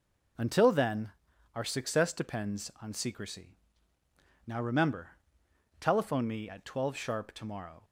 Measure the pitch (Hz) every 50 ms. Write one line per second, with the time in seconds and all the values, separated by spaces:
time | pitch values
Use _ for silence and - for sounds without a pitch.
0 | _ _ _ _ _ _ _ - 117 117 - 180 220 254 208 147 127 113 107 107
1 | 113 110 _ _ _ _ _ _ _ _ _ 117 113 - - 135 120 - - 156
2 | 170 170 - - 160 - - 113 104 104 101 101 - - _ - 110 107 101 -
3 | - 123 113 - 104 - - 92 87 87 - _ _ _ _ _ _ _ _ _
4 | _ _ _ _ _ _ _ _ _ - 113 120 120 120 120 143 160 156 113 90
5 | 85 - - _ _ _ _ _ _ _ _ _ _ _ _ _ - 160 185 214
6 | 208 - 151 131 120 113 110 110 107 101 98 101 _ - - 131 131 143 131 -
7 | - - 113 110 107 - - - 113 107 104 98 90 82 80 82 _ _